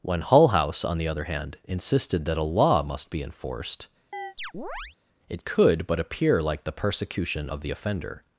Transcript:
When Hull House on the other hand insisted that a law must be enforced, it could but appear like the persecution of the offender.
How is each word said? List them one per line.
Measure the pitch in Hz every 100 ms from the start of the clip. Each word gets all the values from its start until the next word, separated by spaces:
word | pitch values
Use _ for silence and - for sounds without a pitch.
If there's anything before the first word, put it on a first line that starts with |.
When | - 87
Hull | - 135 160
House | 92 73 -
on | - 85
the | 80
other | 76
hand | 76 76 76 -
insisted | - 92 - 135 - 85
that | 78 82
a |
law | 78 87 156 98
must | 71 69 -
be | 80
enforced, | 69 - 69 60 - - - _ _ 403 392 392 - 190 349 659 1077 _ _ _ _
it | -
could | - - 170 82 87
but | 85
appear | - - 160 98
like | 78 73
the | -
persecution | - 104 - - - 85 80 73
of | 78
the | 73
offender. | 69 104 98 - - _